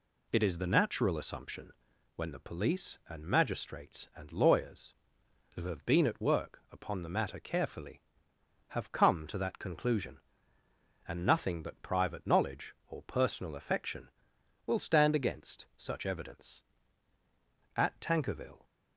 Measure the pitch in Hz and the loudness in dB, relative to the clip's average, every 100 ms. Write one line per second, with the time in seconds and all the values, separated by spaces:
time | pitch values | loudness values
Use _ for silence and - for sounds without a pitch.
0 | _ _ _ 113 104 85 87 123 214 - | _ _ _ 2 2 2 4 4 4 2
1 | 110 80 - 69 65 - 65 - _ _ | 2 2 -4 -8 -8 -10 -12 -20 _ _
2 | _ - 82 69 - 85 110 185 - - | _ -6 -6 -6 -8 0 0 0 -4 -10
3 | - 80 80 143 135 92 - 76 73 - | -10 -10 2 2 2 -2 -6 -10 -12 -14
4 | - - 76 82 147 113 69 67 - _ | -14 -14 -8 4 6 6 2 -12 -14 _
5 | _ _ _ _ _ - 90 82 - 156 | _ _ _ _ _ -6 -6 -4 2 4
6 | 139 - 120 139 69 - _ - - 98 | 4 0 0 0 -2 -16 _ -14 -6 -4
7 | 85 95 107 87 - 175 156 - 73 - | -2 -2 -2 -6 -4 -2 -2 -6 -12 -14
8 | _ _ _ _ _ _ _ 120 - - | _ _ _ _ _ _ _ -6 -6 4
9 | 190 85 78 98 92 - 95 82 120 113 | 4 4 -2 -4 -4 -4 -8 -2 0 0
10 | - 73 _ _ _ _ _ _ _ _ | -2 -12 _ _ _ _ _ _ _ _
11 | - 87 92 165 - 85 78 - - 92 | -6 0 4 4 2 -4 -6 -12 -2 2
12 | 90 82 98 165 71 67 - - _ 73 | 2 -2 2 4 4 -6 -14 -16 _ -12
13 | - 127 127 - 87 71 - 190 - - | -4 2 2 0 -6 -8 -4 -4 -2 -10
14 | - _ _ _ _ _ - 233 - 156 | -12 _ _ _ _ _ -2 -2 4 6
15 | 151 151 123 73 - - - - - 69 | 6 4 0 -2 -12 -14 -14 -10 -8 -4
16 | 95 87 73 64 - - _ _ _ _ | -2 -4 -6 -12 -16 -18 _ _ _ _
17 | _ _ _ _ _ _ _ - 151 - | _ _ _ _ _ _ _ 0 0 0
18 | - 165 120 71 64 - _ _ _ | 0 2 2 -4 -8 -14 _ _ _